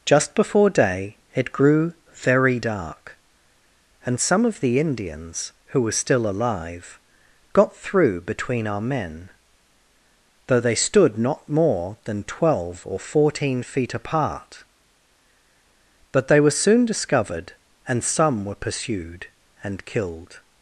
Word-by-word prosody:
Just 145 +1 +4
before 210 -1 +4
day 100 - 0 0.2
it 130 -1 -2
grew 155 +4 +3 0.2
very 130 -1 +3
dark, 105 -9 -7 0.9
and 125 -1 -2
some 215 +7 +4
of 225 -3 -3
the 130 -1 +2
Indians 90 - -5
who 135 - 0
were 110 -2 -2
still 125 -4 +1
alive 95 -5 -5 0.5
got - - +4
through 85 - +1
between 110 +1 -4
our 100 -1 -4
men, 95 - -6 1.2
though 125 -2 +3
they 120 -2 0
stood 115 - +4
not 120 +3 -2
more 145 - 0
than 105 -3 -6
twelve 90 - -2
or 95 - -6
fourteen 145 -3 0
feet 125 0 -4
apart; - - -4 1.5
but 135 - +1
they 150 -1 +7
were 145 0 +4
soon 230 +4 +6
discovered, 210 -4 -2 0.3
and 120 -3 -1
some 150 -11 +2
were 100 0 -7
pursued 90 -6 -7 0.4
and 100 -3 -8
killed. 85 0 -7
120 Hz, 125 wpm, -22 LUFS, 100-145 Hz, 1.5 s, they